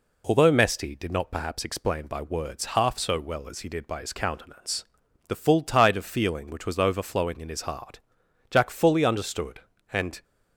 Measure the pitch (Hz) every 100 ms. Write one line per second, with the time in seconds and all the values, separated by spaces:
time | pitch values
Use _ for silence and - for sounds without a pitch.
0 | _ _ - 113 160 135 110 - 73 73
1 | 87 90 87 82 80 - - - 98 78
2 | 73 71 73 85 73 - - - 117 -
3 | - 85 76 80 69 - 90 85 73 78
4 | - - 98 78 - - - - - _
5 | _ _ - 120 - 160 - 127 110 98
6 | - 123 101 76 71 - - 87 95 95
7 | - 101 85 80 80 78 - 69 - -
8 | _ _ _ _ _ 131 - - 165 160
9 | 139 110 - - 73 - _ _ _ 101
10 | 90 - _ _ _